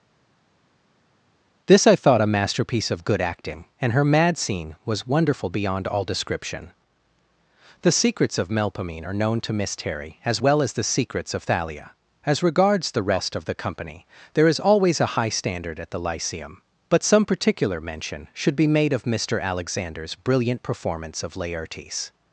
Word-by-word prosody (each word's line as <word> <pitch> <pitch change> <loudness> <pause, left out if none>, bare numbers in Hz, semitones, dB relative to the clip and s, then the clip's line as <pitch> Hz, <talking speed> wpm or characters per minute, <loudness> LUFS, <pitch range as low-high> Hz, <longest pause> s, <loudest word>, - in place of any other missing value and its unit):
This 190 +3 +9
I 215 -4 +10
thought 125 - +5
a 110 - +4
masterpiece 105 +2 0
of 95 -6 -5
good 100 -4 +1
acting, 85 -2 -6 0.2
and 125 -3 0
her 145 +1 +4
mad 160 +4 +4
scene 80 -4 -4
was 105 -2 -4
wonderful 145 +1 +1
beyond 95 -3 -3
all 100 -1 -1
description. - - -5 1.1
The 175 - +4
secrets 205 - +2
of - - -2
Melpomene 95 -6 -4
are 95 - -7
known 110 +2 0
to 115 - -4
Miss 100 -2 -2
Terry 75 +2 -8
as 115 -1 0
well 145 +2 +4
as 135 - -1
the - - -3
secrets - - -2
of - - -5
Thalia. 80 -3 -3 0.3
As 150 +3 +1
regards 185 +2 +3
the 120 - -1
rest 95 -2 -1
of - - -7
the - - -4
company - - -9 0.3
there 155 +2 +6
is 150 -4 +3
always 190 -4 +4
a - - +1
high 110 -1 0
standard 85 -4 -4
at 85 - -12
the - - -6
Lyceum, 85 -2 -6 0.3
but 170 - +4
some 210 0 +6
particular 195 - 0
mention 80 -1 -9
should 165 - 0
be 155 +1 +3
made 150 -1 +3
of 125 -5 -2
Mister 115 -2 -1
Alexander's 85 -3 -5
brilliant 125 +4 0
performance 80 -1 -6
of - - -11
Laertes. 85 -3 -7
110 Hz, 170 wpm, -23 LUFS, -, 1.1 s, I